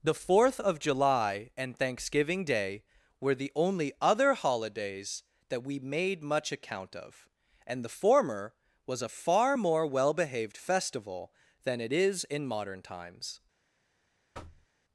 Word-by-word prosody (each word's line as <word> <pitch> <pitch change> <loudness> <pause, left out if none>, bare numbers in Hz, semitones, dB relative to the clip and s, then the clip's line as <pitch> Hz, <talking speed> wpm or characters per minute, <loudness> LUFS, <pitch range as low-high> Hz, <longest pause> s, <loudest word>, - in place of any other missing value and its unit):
The 155 +1 +2
Fourth 230 +8 +5
of 190 -6 +1
July 130 -7 +2
and 130 -2 -6
Thanksgiving 145 +7 0
Day 100 - -1 0.3
were 135 +1 +2
the 135 +2 -6
only 160 -3 +1
other 270 +6 +6
holidays 105 - -3 0.3
that - - -3
we 140 +3 -6
made 160 +6 -2
much 150 +1 -1
account 95 -9 -9
of, - - -16 0.4
and 125 -1 -5
the - - -9
former 155 - +3 0.3
was 130 -1 -4
a - - -4
far 240 +11 +3
more 160 -9 +2
well 140 +1 +2
behaved 130 - -2
festival 180 - -3 0.3
than 125 -2 -2
it 115 - -6
is 190 0 +3
in 145 0 -5
modern 100 -5 -6
times. 85 0 -11
140 Hz, 135 wpm, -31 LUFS, 115-175 Hz, 0.4 s, other